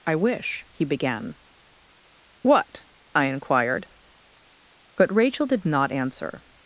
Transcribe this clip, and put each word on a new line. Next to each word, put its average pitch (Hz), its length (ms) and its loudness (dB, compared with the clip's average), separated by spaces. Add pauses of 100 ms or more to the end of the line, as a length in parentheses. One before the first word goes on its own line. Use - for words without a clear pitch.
I 160 80 0
wish" - 560 -2
he - 140 -2
began." 127 500 -4 (1040)
What?" - 420 2 (300)
I 147 120 4
inquired. 131 640 0 (1080)
But 185 180 4
Rachel 254 320 0
did 254 200 -2
not 139 260 0
answer. - 520 -6 (220)